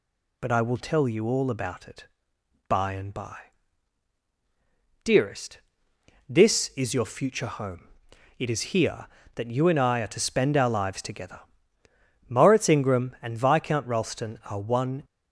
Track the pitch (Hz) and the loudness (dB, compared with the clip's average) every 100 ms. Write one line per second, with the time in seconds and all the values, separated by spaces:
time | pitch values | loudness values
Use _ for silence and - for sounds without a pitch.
0 | _ _ _ _ 123 120 117 123 - 160 | _ _ _ _ -2 0 0 -4 -2 0
1 | 131 110 110 131 135 107 95 - - - | 0 -2 -2 -2 -2 -4 -8 -10 -18 -20
2 | - _ _ _ _ _ _ 95 98 95 | -20 _ _ _ _ _ _ -2 -2 -6
3 | 98 104 101 - - _ _ _ _ _ | -10 -12 -14 -16 -20 _ _ _ _ _
4 | _ _ _ _ _ _ _ _ _ _ | _ _ _ _ _ _ _ _ _ _
5 | - 202 101 - - - _ _ _ _ | 4 4 4 -8 -16 -20 _ _ _ _
6 | _ _ - 127 220 - - - 127 131 | _ _ 0 6 6 6 -4 -4 -2 -2
7 | 107 - 135 - 117 - 104 85 - - | -4 -6 -8 -6 -10 -8 -10 -12 -18 -20
8 | _ - - _ 120 113 - 190 147 - | _ -20 -20 _ -4 -4 -2 2 2 -2
9 | - - - - 120 123 170 156 123 120 | -16 -20 -14 -10 -6 0 2 4 2 0
10 | 107 - - - 135 147 123 110 98 - | -4 -6 -4 0 0 2 2 0 -2 -6
11 | - 104 92 - - _ _ _ _ _ | -12 -14 -16 -18 -20 _ _ _ _ _
12 | _ _ _ 120 170 214 - 147 131 127 | _ _ _ 6 8 8 6 4 4 0
13 | 127 - 120 113 131 156 - 151 117 113 | 0 -8 -12 -2 2 2 0 -4 -2 -4
14 | 107 - 110 113 - 101 104 120 127 135 | -4 -8 -10 -12 -10 -10 -2 -2 -2 -8
15 | - _ _ | -12 _ _